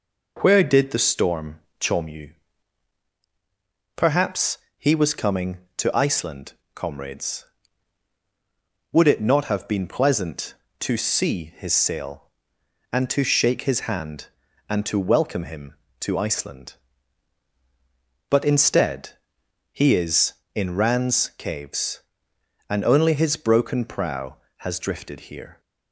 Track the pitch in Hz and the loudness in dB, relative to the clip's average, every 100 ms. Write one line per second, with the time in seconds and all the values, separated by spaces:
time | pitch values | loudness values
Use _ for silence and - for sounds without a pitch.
0 | _ _ _ - 180 202 147 135 135 120 | _ _ _ 0 4 6 6 4 4 0
1 | - - 95 82 78 78 _ _ - 92 | 0 2 0 0 -6 -12 _ _ -2 -2
2 | 80 78 73 _ _ _ _ _ _ _ | -2 -10 -14 _ _ _ _ _ _ _
3 | _ _ _ _ _ _ _ _ _ - | _ _ _ _ _ _ _ _ _ 0
4 | 165 156 185 - - - _ _ 147 156 | 2 2 0 -2 -4 -6 _ _ 2 4
5 | 147 - 110 95 90 90 _ - - 110 | 2 2 0 0 -4 -6 _ -4 0 2
6 | 143 - 85 69 67 _ _ - 87 71 | 0 0 -6 -10 -16 _ _ -8 -6 -6
7 | 69 69 - - _ _ _ _ _ _ | -10 -8 -10 -10 _ _ _ _ _ _
8 | _ _ _ _ _ _ _ _ _ 151 | _ _ _ _ _ _ _ _ _ 4
9 | 160 123 107 143 - 101 - 104 90 - | 6 4 4 2 2 -4 0 -2 -2 0
10 | 139 131 87 73 - - _ _ - 117 | 2 2 -4 -8 -12 -16 _ _ -4 -2
11 | - - 190 95 80 - 92 - - 80 | -2 -2 -2 -2 -8 -10 -4 -2 0 -4
12 | 69 71 _ _ _ _ _ _ _ 123 | -6 -12 _ _ _ _ _ _ _ -2
13 | 127 - 131 - 123 127 - 123 - 95 | 0 0 0 2 0 0 -2 -2 -2 -4
14 | 78 76 - _ _ _ _ 104 101 104 | -6 -10 -14 _ _ _ _ -2 0 -2
15 | 92 123 160 92 78 78 71 - _ _ | 2 2 2 -4 -6 -10 -14 -18 _ _
16 | - 90 107 - - 69 67 - _ _ | -4 -2 -2 -4 -6 -14 -18 -20 _ _
17 | _ _ _ _ _ _ _ _ _ _ | _ _ _ _ _ _ _ _ _ _
18 | _ _ _ 143 147 143 - 165 98 69 | _ _ _ 2 4 2 4 2 2 -2
19 | - _ _ _ _ _ _ - 143 98 | -12 _ _ _ _ _ _ 0 4 4
20 | 85 - - _ _ 107 92 90 110 123 | 2 0 -2 _ _ -4 -2 0 2 2
21 | 127 120 - - 104 76 71 - - - | 0 -2 -4 -6 -8 -8 -8 -8 -8 -10
22 | _ _ _ _ _ _ _ 101 107 143 | _ _ _ _ _ _ _ 0 4 4
23 | 160 147 156 - - 113 120 127 117 - | 4 2 0 0 4 4 4 -4 -4 -4
24 | 85 67 67 - _ _ 92 87 - 87 | -4 -4 -8 -12 _ _ -6 -4 -4 -6
25 | - 71 - 73 69 - _ _ _ | -8 -14 -12 -14 -14 -20 _ _ _